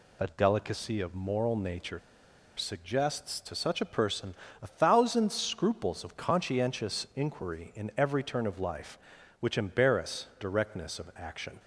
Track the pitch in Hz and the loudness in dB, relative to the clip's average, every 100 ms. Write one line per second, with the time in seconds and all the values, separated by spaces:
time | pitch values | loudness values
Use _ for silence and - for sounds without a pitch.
0 | _ - 95 - 101 104 - 107 - 107 | _ -6 -6 4 4 4 0 -8 -4 -4
1 | 87 92 95 104 117 113 95 87 - 85 | -4 -4 -4 0 0 0 -2 -4 -8 -12
2 | - - - - - - - 104 87 131 | -14 -20 -20 -20 -14 -10 -8 -8 -2 0
3 | 147 - - - - - 156 - 202 - | 0 -2 -10 -10 -8 -4 -2 -2 -2 2
4 | 107 - 98 - - - - - 160 233 | 2 0 -8 -12 -18 -14 -16 4 8 8
5 | 240 240 214 - - - 190 226 92 85 | 6 4 2 0 -4 2 2 4 0 -2
6 | - - - 175 - 127 127 - 107 - | -10 -4 2 2 2 0 0 0 -4 -4
7 | - - 147 - 90 82 85 - 104 - | -6 -2 -2 -2 -6 -6 -10 -8 -6 0
8 | 139 139 127 127 110 90 90 76 - - | 2 2 -2 -2 -2 -2 -4 -4 -12 -18
9 | - - - _ 120 - 98 - 131 107 | -20 -20 -20 _ -2 0 0 4 4 4
10 | 80 - - - 98 104 107 95 78 - | 0 -10 -12 -10 -2 0 -2 -6 -10 -10
11 | 85 - 82 - - - | -12 -12 -12 -10 -12 -12